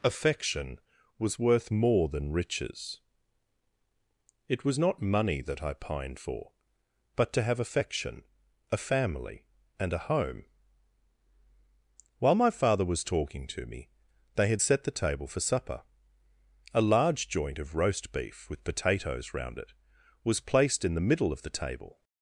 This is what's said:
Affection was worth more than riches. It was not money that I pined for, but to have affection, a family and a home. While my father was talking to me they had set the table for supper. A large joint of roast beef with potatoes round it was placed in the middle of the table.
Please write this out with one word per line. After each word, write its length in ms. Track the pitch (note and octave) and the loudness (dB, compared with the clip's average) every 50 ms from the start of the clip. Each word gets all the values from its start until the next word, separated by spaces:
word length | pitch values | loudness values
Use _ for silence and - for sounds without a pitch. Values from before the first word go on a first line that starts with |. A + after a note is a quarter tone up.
| - | 0
Affection 760 | B2+ - - - D#3 D3 - - - - D2 C#2 B1+ C2 - _ _ _ _ _ _ _ _ | 0 -2 2 0 0 0 0 -4 -4 -4 -4 -6 -8 -10 -14 _ _ _ _ _ _ _ _
was 180 | A2+ G#2+ - | -2 -2 0
worth 320 | - A#2 A#2 A#2+ A#2 - - | 2 4 4 4 4 4 0
more 400 | A2 G#2+ A#2 A#2+ A#2 F#2+ E2 D2 | 0 4 4 4 6 4 4 2
than 240 | C#2+ D2 C#2+ D2 D2+ | 0 -4 -4 -2 -2
riches. 680 | F2 F2+ - - - - - - - - - - - _ _ _ _ _ _ _ _ _ _ _ _ _ _ _ _ _ _ _ _ _ _ _ _ _ _ _ _ _ | -2 -2 -2 -4 -6 -6 -8 -8 -12 -12 -14 -14 -16 _ _ _ _ _ _ _ _ _ _ _ _ _ _ _ _ _ _ _ _ _ _ _ _ _ _ _ _ _
It 180 | - B2+ - - | -4 -4 0 0
was 140 | C#3+ C3+ C#3 | 0 2 2
not 220 | E3 F3+ - - | 2 0 0 0
money 400 | - G2 G2+ G#2 A2 G2+ D2+ C#2 B1+ | 0 2 2 2 2 2 0 -2 -2
that 180 | - C#2 - | -6 -6 -4
I 140 | D#2 D2 C#2 | -4 -6 -6
pined 440 | _ - - D#2 C#2+ C2+ C2+ C2 - | _ -6 -6 -6 -6 -6 -8 -10 -10
for, 340 | - - B1+ G#1 - - _ _ _ _ _ _ _ _ _ _ _ _ _ | -8 -8 -8 -8 -10 -14 _ _ _ _ _ _ _ _ _ _ _ _ _
but 180 | - A#2+ - - | -2 -2 0 0
to 80 | C3 | -2
have 180 | A2 A#2 A#2+ A#2 | 0 0 -2 -2
affection, 640 | A#2 - - C#3 - _ - - - - A#1 - - _ _ _ _ _ _ _ _ _ | -4 -2 -2 -2 -2 _ -6 -8 -6 -8 -10 -12 -18 _ _ _ _ _ _ _ _ _
a 60 | - - | -6 -6
family 680 | - - C3 C3+ C3 G2 D2+ C2+ B1 G1+ G#1 - _ _ _ _ _ _ _ - | -2 -2 0 0 0 -2 -2 -6 -8 -10 -14 -16 _ _ _ _ _ _ _ -6
and 140 | F#2+ F2+ | -4 -2
a 140 | E2+ E2 - | -2 -4 -2
home. 380 | - D3+ D3+ F#2 C2 B1 G1+ - _ _ _ _ _ _ _ _ _ _ _ _ _ _ _ _ _ _ _ _ _ _ _ _ _ _ _ _ _ _ - _ _ _ _ | -2 -2 0 0 -2 -6 -10 -16 _ _ _ _ _ _ _ _ _ _ _ _ _ _ _ _ _ _ _ _ _ _ _ _ _ _ _ _ _ _ -20 _ _ _ _
While 180 | B2 C3+ F3 | 4 4 4
my 140 | G#3+ B3 A#3 | 6 4 2
father 360 | - - C3+ A#2+ G#2+ G2 F#2+ | 2 4 4 4 4 4 4
was 180 | F2 E2+ D#2+ - | 0 0 -2 -2
talking 420 | - F2+ D#2+ D2 - - C#2 C2+ - | 0 0 0 0 0 -6 -10 -10 -8
to 180 | - - B1 | -8 -10 -8
me 240 | A#1 A1+ B1 - _ _ _ _ _ _ _ _ _ _ | -8 -12 -14 -14 _ _ _ _ _ _ _ _ _ _
they 120 | - G#2 G#2 | 2 4 4
had 140 | A2+ G2+ | 4 2
set 240 | - - C#3 - - | 4 4 2 2 2
the 80 | D3 | -4
table 340 | - - G2 D#2 C#2+ C#2 C#2+ | -4 -2 -2 -2 -2 -2 -6
for 140 | C2+ - F#2 | -8 -6 -4
supper. 420 | - - B2+ B2+ - - C2 - - _ _ _ _ _ _ _ _ _ _ _ _ _ _ _ _ - | -2 0 -2 -2 -2 -6 -10 -10 -10 _ _ _ _ _ _ _ _ _ _ _ _ _ _ _ _ -2
A 100 | - A#2 | 2 2
large 460 | A2 G#2+ G#2+ A2+ C#3+ E3+ D#3 C3+ - - | 4 6 6 6 4 2 0 -2 -6 -4
joint 300 | - E2+ D2 C#2+ C#2 D2+ | -4 -4 -4 -4 -6 -8
of 160 | D2 C#2+ D#2 | -8 -4 0
roast 380 | D#2+ F2 G2+ F#2+ - - - | 2 2 2 0 -2 -8 -6
beef 360 | - C2+ B1 G#1 - - - - | -6 -6 -6 -6 -12 -18 -12 -12
with 160 | - - _ | -12 -8 _
potatoes 680 | - - - - F#2 G2+ F#2 - D#2 C2 B1 - - - | -6 -6 0 2 2 2 2 0 -4 -6 -6 -8 -8 -8
round 240 | C#2 B1 B1 A#1 - | -8 -8 -6 -8 -10
it 140 | - - _ _ _ _ _ _ _ _ _ _ | -14 -14 _ _ _ _ _ _ _ _ _ _
was 180 | _ A#2 A2 - | _ 0 0 0
placed 440 | _ - - C3 C#3 C3+ - - - | _ 4 4 4 4 4 2 -2 0
in 100 | F2+ E2+ | 0 0
the 140 | E2 F2 G#2+ | 2 2 2
middle 240 | D3+ D#3 A2+ E2+ | 2 2 2 -2
of 100 | C#2+ - | -2 -4
the 160 | - - - - | -8 -10 -8 -6
table. 400 | - C2 B1+ - - - - _ _ _ _ _ | -6 -6 -6 -10 -14 -18 -20 _ _ _ _ _